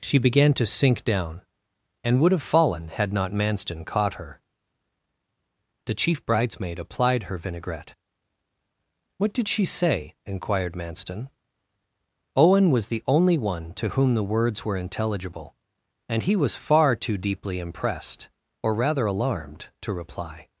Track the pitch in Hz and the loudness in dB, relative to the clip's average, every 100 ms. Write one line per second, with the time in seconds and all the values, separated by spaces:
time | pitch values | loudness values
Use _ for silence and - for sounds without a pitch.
0 | - 139 123 139 147 139 117 - 135 117 | 2 2 4 6 4 4 2 4 4 2
1 | - 101 82 87 _ _ _ _ _ _ | 0 0 -2 -8 _ _ _ _ _ _
2 | 120 127 165 180 - 160 151 80 82 - | 0 2 4 2 2 2 4 0 -8 -4
3 | 104 101 95 104 107 107 - 82 80 110 | 0 0 0 0 0 0 -4 -8 -4 0
4 | 104 - 78 - _ _ _ _ _ _ | 0 -4 -14 -16 _ _ _ _ _ _
5 | _ _ _ _ _ _ _ _ - 113 | _ _ _ _ _ _ _ _ -6 0
6 | - 170 - 110 120 - 90 87 - - | 0 0 0 0 0 -4 -6 -6 -8 0
7 | 123 127 - 90 90 87 87 80 - - | 2 2 -2 -6 -6 -6 -6 -8 -10 -20
8 | _ _ _ _ _ _ _ _ _ _ | _ _ _ _ _ _ _ _ _ _
9 | _ _ 208 226 214 - 185 - 170 98 | _ _ -2 0 0 0 2 2 2 0
10 | 76 _ - 98 - 98 90 87 85 80 | -4 _ -8 -6 -2 -2 -2 -4 -8 -6
11 | - 92 135 _ _ _ _ _ _ _ | -6 -6 -10 _ _ _ _ _ _ _
12 | _ _ _ - 165 196 190 127 101 113 | _ _ _ 4 6 6 6 4 0 -4
13 | - 147 180 165 107 87 85 - 104 135 | 2 4 4 2 0 -2 -6 -4 -2 2
14 | 135 117 98 110 117 107 110 95 90 - | 2 2 0 0 0 -2 -4 -4 -4 -2
15 | 110 101 92 82 76 _ _ _ _ _ | -2 -2 -6 -10 -14 _ _ _ _ _
16 | - 113 110 208 131 - - 156 151 120 | -4 -2 0 0 0 -2 2 4 4 2
17 | - 101 101 95 101 90 85 - 117 82 | -2 -2 -2 -4 -4 -6 -6 -4 -4 -4
18 | - - - _ _ _ 113 107 131 147 | -10 -14 -18 _ _ _ -2 0 0 0
19 | 110 95 131 95 73 76 - _ - 92 | -2 0 -2 -4 -8 -14 -18 _ -8 -6
20 | 82 - 85 80 - _ | -8 -8 -10 -12 -20 _